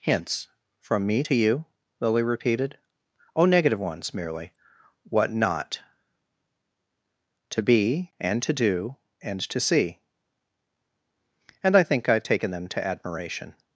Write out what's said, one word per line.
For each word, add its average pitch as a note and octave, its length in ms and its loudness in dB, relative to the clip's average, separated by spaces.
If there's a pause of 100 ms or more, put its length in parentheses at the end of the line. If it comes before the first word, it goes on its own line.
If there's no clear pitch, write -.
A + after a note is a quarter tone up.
"Hints, - 460 -2 (320)
from G2+ 260 -2
me G#2+ 180 0
to D3 120 0
you?" A#2 300 2 (340)
Lily A#2 240 0
repeated. A#2+ 560 -2 (560)
"Oh, E3 100 4
negative D#3 360 4
ones E2+ 340 -8
merely, E2 380 -8 (500)
what A2 260 0
not G2+ 520 -2 (1700)
to - 120 -4
be A#2+ 580 2
and A2 240 -2
to D#3+ 100 -2
do A2 420 -2 (260)
and G2 200 -8
to - 180 -6
see. A2+ 400 0 (1600)
And F#3+ 140 4
I F3+ 60 8
think C3 240 0
I've A2 180 2
taken G2+ 280 0
them F2+ 180 -6
to - 180 -4
admiration. E2+ 720 -8 (180)